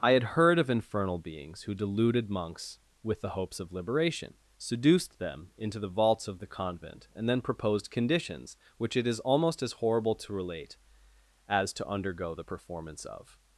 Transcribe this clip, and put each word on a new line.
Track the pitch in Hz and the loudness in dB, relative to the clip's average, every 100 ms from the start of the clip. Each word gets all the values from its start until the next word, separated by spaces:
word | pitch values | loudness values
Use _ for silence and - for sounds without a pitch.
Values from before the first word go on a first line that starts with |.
I | 120 | 6
had | 131 | 6
heard | 117 - 170 170 | 4 4 6 6
of | 131 | 4
infernal | 117 - 104 95 87 | 0 0 -2 0 -2
beings | 82 78 73 87 | -6 -10 -12 -10
who | - | -8
deluded | 98 104 101 117 120 107 | -4 0 4 4 4 0
monks | 95 82 82 - - _ _ | -4 -4 -10 -14 -16 _ _
with | 110 107 | -4 -4
the | 95 | -4
hopes | 98 92 - | -4 -6 -6
of | 87 | -8
liberation, | 90 87 139 165 - - - _ _ | -6 -2 0 0 -2 -12 -16 _ _
seduced | - 120 139 175 - _ | -6 4 6 6 4 _
them | 87 71 87 - | -8 -8 -16 -8
into | 107 107 | -6 -4
the | 101 | -4
vaults | 90 110 110 - | 4 4 4 -2
of | 92 | -10
the | 101 | -12
convent, | - 92 87 82 - - | -6 -6 -6 -14 -18 -18
and | - 113 | -4 0
then | 123 | 0
proposed | - 120 107 104 - | -2 -2 0 0 -2
conditions | - 120 165 - 76 62 - _ _ | -2 0 0 -2 -12 -14 -20 _ _
which | 117 131 | 0 0
it | 120 | 0
is | 113 | -2
almost | 127 139 165 - | 2 2 2 0
as | 127 | -6
horrible | - 113 113 113 | -2 2 2 2
to | 107 - | -2 -4
relate | 101 90 82 73 - _ _ _ _ _ _ - | -6 -4 -8 -10 -18 _ _ _ _ _ _ 0
as | 101 98 | 2 2
to | - - | -4 -4
undergo | 101 95 87 85 | -2 -2 -4 -4
the | 82 | -6
performance | 82 90 - 85 80 76 | -8 -10 -8 -10 -10 -12
of. | - - - - _ | -12 -14 -18 -20 _